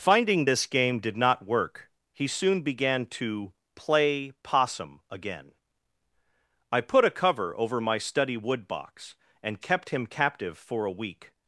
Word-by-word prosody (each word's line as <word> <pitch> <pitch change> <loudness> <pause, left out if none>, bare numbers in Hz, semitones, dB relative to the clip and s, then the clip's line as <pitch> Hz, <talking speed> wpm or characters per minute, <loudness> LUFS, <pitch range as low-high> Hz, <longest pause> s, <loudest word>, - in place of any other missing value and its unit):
Finding 195 -6 +5
this 130 -3 +4
game 125 -3 +2
did 110 -1 -4
not 125 -4 +3
work, 115 +4 -2 0.2
he 140 -1 -3
soon 190 +6 +2
began 135 -3 0
to 105 -5 -6 0.2
"play 145 -3 +2
possum" 95 - 0
again. - - -10 1.2
I 120 - +3
put 260 - +5
a - - +5
cover 185 -2 +1
over 115 +1 -1
my 110 0 +1
study 130 +3 -1
wood 115 0 -3
box - - -10 0.3
and 105 -3 -6
kept 180 +1 0
him 130 -6 -3
captive 140 +2 -1
for 115 -4 -5
a - - -2
week. 105 -2 -10
125 Hz, 150 wpm, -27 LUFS, 110-145 Hz, 1.2 s, Finding